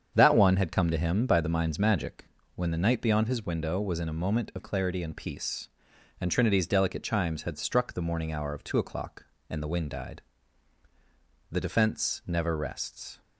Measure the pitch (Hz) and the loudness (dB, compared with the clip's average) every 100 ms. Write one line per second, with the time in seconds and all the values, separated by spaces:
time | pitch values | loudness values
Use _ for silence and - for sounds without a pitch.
0 | _ 107 139 139 98 92 90 - 85 80 | _ 6 6 8 6 6 2 2 2 2
1 | 82 95 127 87 80 82 80 80 107 92 | 2 0 4 2 4 0 0 2 2 2
2 | 64 - - _ _ - 87 82 98 127 | -2 -10 -20 _ _ -4 -2 2 2 2
3 | 113 107 110 123 98 82 78 90 104 85 | 2 2 2 -2 -2 -2 0 -2 0 -2
4 | 82 80 90 113 110 95 - 98 92 90 | -2 -2 0 0 -2 -10 -4 -2 -2 -2
5 | 82 80 80 71 - - - _ _ _ | -6 -6 -8 -6 -8 -10 -14 _ _ _
6 | _ _ 90 - 117 101 85 98 95 - | _ _ -2 2 4 2 2 2 2 -2
7 | - 107 87 80 - 76 - 123 - - | -4 -2 -2 -2 -6 -6 -2 -2 -2 -4
8 | 85 82 80 76 73 73 - 127 - - | -2 -2 -2 -4 -4 -6 -2 -2 -2 -6
9 | - - - _ _ 80 76 85 76 69 | -8 -12 -20 _ _ -6 -2 -2 -4 -6
10 | 64 - _ _ _ _ _ _ _ _ | -10 -14 _ _ _ _ _ _ _ _
11 | _ _ _ _ _ - 85 - 110 - | _ _ _ _ _ -4 0 2 2 0
12 | - - - 85 82 78 67 - - - | -6 -6 -2 0 0 -2 -4 -6 -12 -12
13 | - - _ | -18 -20 _